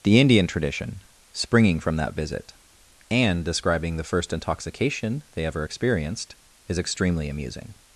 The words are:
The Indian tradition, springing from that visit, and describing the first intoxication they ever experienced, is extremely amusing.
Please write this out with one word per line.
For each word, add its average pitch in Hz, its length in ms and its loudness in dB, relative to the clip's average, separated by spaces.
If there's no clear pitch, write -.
The 104 160 8
Indian 120 280 6
tradition, - 560 -4
springing 107 480 2
from 80 180 -2
that 73 180 -4
visit, - 380 -8
and 101 340 2
describing 82 520 -2
the 80 60 -4
first - 300 -2
intoxication 110 920 -4
they 82 100 -4
ever 78 200 -4
experienced, 87 760 -4
is 85 100 -2
extremely 85 520 -2
amusing. 71 440 -10